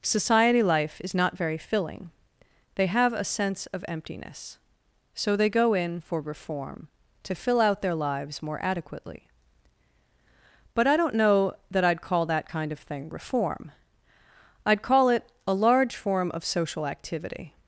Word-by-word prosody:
Society 230 +2 +5
life 155 -5 +1
is 185 - -7
not 180 -1 +1
very 160 -2 -2
filling. 190 -2 -4 0.6
They 195 -1 +1
have 240 +5 +3
a 210 - -3
sense 195 -1 -2
of 190 -2 -8
emptiness. 160 -2 -10 0.6
So 205 -2 0
they 215 +1 +3
go 230 0 +3
in 175 -1 -2
for 165 0 -4
reform, 150 -1 -9 0.3
to 190 - -6
fill 245 +6 +1
out 205 -2 +2
their 185 -2 0
lives 145 -2 -4
more 155 -1 -6
adequately. 175 -6 -6 1.5
"But 235 +2 +3
I 290 +2 +6
don't 330 -6 +1
know 205 -3 +4 0.2
that 190 -1 +1
I'd 175 -1 +3
call 170 -2 0
that 160 -1 -2
kind 155 -2 -5
of 155 - -7
thing 145 0 -10
reform. 245 +9 -4 0.9
I'd 215 -1 +4
call 265 0 +5
it 240 -2 +1 0.2
a 195 - +3
large 240 +5 +4
form 190 -4 -1
of 165 0 -8
social 160 -3 -2
activity. 160 +2 -8
185 Hz, 155 wpm, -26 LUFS, 160-220 Hz, 1.5 s, I